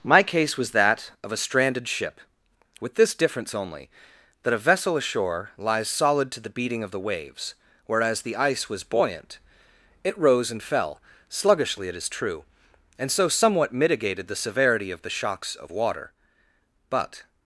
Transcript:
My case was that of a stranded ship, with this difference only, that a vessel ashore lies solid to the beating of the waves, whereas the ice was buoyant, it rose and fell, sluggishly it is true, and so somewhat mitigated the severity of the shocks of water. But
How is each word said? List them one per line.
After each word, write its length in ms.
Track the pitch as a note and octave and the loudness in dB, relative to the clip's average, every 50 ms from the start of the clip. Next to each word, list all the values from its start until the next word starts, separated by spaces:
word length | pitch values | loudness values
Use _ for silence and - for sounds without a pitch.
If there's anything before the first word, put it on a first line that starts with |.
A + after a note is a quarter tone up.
| - | 4
My 200 | A#2+ D3+ F#3 G3+ | 6 6 6 6
case 340 | - - D#3+ D#3 D3 - | 6 2 0 0 0 0
was 140 | - B2 - | -4 -4 0
that 400 | - A2 G2+ G#2 A2+ - - - - _ - | 4 4 6 6 4 2 -4 -18 -16 _ -8
of 80 | G2+ | -8
a 60 | A2 | -6
stranded 500 | - - - - C3 C3 C3+ B2 B2+ B2 | -6 -4 0 2 2 2 2 0 -2 -6
ship, 340 | - - - G2+ D#2 _ - - _ _ _ _ _ _ _ _ _ _ - | -6 -4 -4 -4 -6 _ -12 -20 _ _ _ _ _ _ _ _ _ _ -10
with 160 | A2 - _ | -10 -6 _
this 180 | - A3+ A3 - | 4 4 4 4
difference 400 | - E3 D#3 - B2+ G#2+ - - | 0 0 0 0 -4 -8 -6 -6
only, 360 | G#2+ G2 F2+ D#2+ C#2+ C2+ _ _ - - - - _ _ _ _ _ | -6 -6 -6 -8 -12 -14 _ _ -20 -20 -20 -20 _ _ _ _ _
that 120 | _ B2 A#2+ | _ 0 0
a 140 | A2 A2 | 2 4
vessel 300 | D3+ F#3 F#3 - G3 E3+ | 4 4 4 2 -2 -2
ashore 540 | C#3+ C3 - - A#2+ G2 F2+ E2+ F2 G2+ - - - | -2 -2 -2 -2 -2 -2 -2 -2 -4 -8 -10 -14 -6
lies 280 | G2 A2 A2 A2 A2 | -2 0 0 0 -2
solid 440 | - - - D#3+ C#3+ D3 C#3+ C3+ B2+ | -4 -2 2 2 2 4 2 0 -2
to 80 | - B2 | -6 -12
the 100 | A2 G#2+ | -12 -10
beating 320 | - - B2 B2 A#2+ A2+ | -6 -4 -4 -4 -4 -4
of 80 | G#2+ F#2+ | -6 -6
the 100 | G2+ G2 | -6 -6
waves, 540 | F#2 G#2+ G2 E2 D2+ C2+ C2 - - - - _ _ _ _ _ _ | -4 -4 -4 -4 -6 -12 -12 -12 -12 -12 -12 _ _ _ _ _ _
whereas 380 | - A2 A2+ A2+ A2+ A2 - - | -2 0 2 2 0 0 -2 -4
the 120 | - A2 | -6 -2
ice 320 | A2 C3+ C#3+ C3 - - | 0 0 0 0 -2 -4
was 160 | - A2 F#2+ - | -6 -6 -8 -6
buoyant, 540 | _ - A2+ F3+ A#2 F2 D#2 - _ - - _ _ _ _ _ _ _ _ _ _ _ _ - | _ 2 2 2 2 -2 -8 -14 _ -20 -20 _ _ _ _ _ _ _ _ _ _ _ _ -6
it 140 | F#3 - | -6 -2
rose 320 | G#3 D#3+ C#3 B2+ B2 A#2+ A2+ | 4 4 6 6 6 2 -2
and 140 | A#2 A2 - | -6 -8 -6
fell, 360 | - D3+ B2+ F#2 D2+ C#2+ _ _ - - _ _ _ | -2 -2 -2 -2 -2 -6 _ _ -20 -20 _ _ _
sluggishly 580 | - - - G3 G3+ D#3+ B2+ - - G#2 F#2+ | -10 0 4 4 4 4 2 -4 -4 -6 -6
it 80 | F2+ F2 | -8 -8
is 140 | F2 - - | -6 -8 -8
true, 360 | - - B2+ G#2 E2+ D2+ - _ _ _ _ _ _ _ _ _ _ | -6 -4 -4 -4 -6 -6 -12 _ _ _ _ _ _ _ _ _ _
and 140 | - C3 C3+ | -8 -4 -2
so 160 | - - F#3+ | 0 2 2
somewhat 460 | D#3+ - - A3+ A3+ G3+ E3+ D3 - B2 | 2 2 4 4 4 4 4 0 0 2
mitigated 540 | B2 D3 E3+ E3 A2+ A2+ G2+ F#2+ F#2 F2+ | 2 2 2 2 0 0 -4 -4 -4 -6
the 80 | - G2+ | -8 -6
severity 540 | - - A#2 G2 B2+ C3+ B2+ A#2 A2 G2+ F#2+ | -6 -6 -4 0 2 4 4 4 2 -2 -6
of 140 | F2+ E2+ - | -8 -8 -8
the 60 | - | -8
shocks 440 | - - - G#2+ G2 - - - - | -6 -4 -4 -4 -4 -4 -8 -10 -10
of 160 | - - D#2 | -10 -14 -10
water. 440 | E2+ G#2 A#2 G#2+ - - - - _ _ _ _ _ _ _ _ _ _ _ _ _ _ _ _ | -4 -2 -2 -2 -2 -4 -10 -16 _ _ _ _ _ _ _ _ _ _ _ _ _ _ _ _
But 340 | C3 B2 D#2+ - - - - _ _ _ _ | -2 -2 -2 -4 -10 -20 -20 _ _ _ _